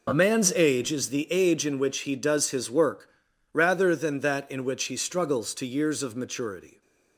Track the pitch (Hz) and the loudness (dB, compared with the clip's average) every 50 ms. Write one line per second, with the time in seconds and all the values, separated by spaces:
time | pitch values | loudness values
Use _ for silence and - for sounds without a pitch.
0 | _ - - 156 180 208 226 226 214 - - 190 165 147 131 123 120 - 151 139 | _ 0 2 4 4 4 4 2 2 2 4 4 4 4 4 2 0 -2 -2 -2
1 | 113 107 131 143 151 - 170 185 190 175 165 151 - 151 143 131 139 135 135 - | -4 -2 -2 -4 -2 0 0 2 4 2 2 2 0 -4 -2 0 -2 -2 -2 -4
2 | - 143 139 123 110 147 151 147 135 - - 127 113 104 120 156 160 131 - - | -4 -4 -6 -2 0 0 0 2 0 -2 -2 -4 -6 0 2 2 2 2 0 -6
3 | - _ _ _ _ _ _ _ _ _ - 147 165 180 185 170 190 180 170 139 | -18 _ _ _ _ _ _ _ _ _ 2 2 4 4 4 4 4 2 2 2
4 | 147 156 143 139 131 147 139 139 139 - 143 131 127 131 131 120 - - 131 120 | 0 -4 -2 0 0 0 -2 -2 -4 -6 -8 -4 -4 -4 -4 -4 -4 -6 -4 -6
5 | - - - 180 175 143 143 120 104 - - - 135 123 123 143 151 156 147 110 | -6 -4 -2 -2 0 0 0 -2 -2 -6 -8 -8 -8 -4 -2 -2 0 0 -2 -2
6 | 135 127 104 127 123 110 - - 123 107 95 85 78 76 _ _ _ _ _ _ | -6 -6 -6 -8 -8 -8 -6 -6 -6 -6 -8 -10 -16 -20 _ _ _ _ _ _
7 | _ _ _ | _ _ _